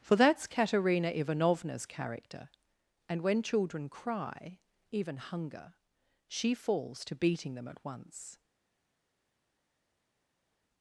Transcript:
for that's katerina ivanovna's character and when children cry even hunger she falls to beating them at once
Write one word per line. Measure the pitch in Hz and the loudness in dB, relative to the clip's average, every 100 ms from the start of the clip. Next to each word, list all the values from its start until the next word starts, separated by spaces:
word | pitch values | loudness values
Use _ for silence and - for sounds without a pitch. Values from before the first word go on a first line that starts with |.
for | - | 6
that's | 208 254 320 - | 8 8 6 -2
katerina | - 208 208 185 175 170 | 0 2 4 4 4 2
ivanovna's | 160 147 156 165 170 160 127 | 0 0 4 4 4 -2 -8
character | - - 127 117 _ - - _ _ _ _ _ - | -10 -6 -6 -6 _ -18 -18 _ _ _ _ _ -6
and | 170 | -2
when | 180 220 | 2 0
children | 226 220 185 160 143 | 2 0 0 -4 -8
cry | - 240 220 151 - - 185 _ _ _ | -8 -6 -6 -6 -10 -14 -18 _ _ _
even | 214 175 135 | -4 -4 -8
hunger | - 175 156 - - _ _ _ _ _ _ | -8 -6 -6 -8 -16 _ _ _ _ _ _
she | - 226 | -2 -2
falls | 247 - 185 123 135 | 0 0 -2 -2 -12
to | - 151 | -10 0
beating | 170 170 147 | 2 2 -4
them | 127 123 | -8 -12
at | 147 | -12
once | 147 120 - - - - _ _ _ _ _ _ _ _ _ _ _ _ _ _ _ _ _ _ _ _ _ _ _ _ | -10 -12 -14 -16 -18 -20 _ _ _ _ _ _ _ _ _ _ _ _ _ _ _ _ _ _ _ _ _ _ _ _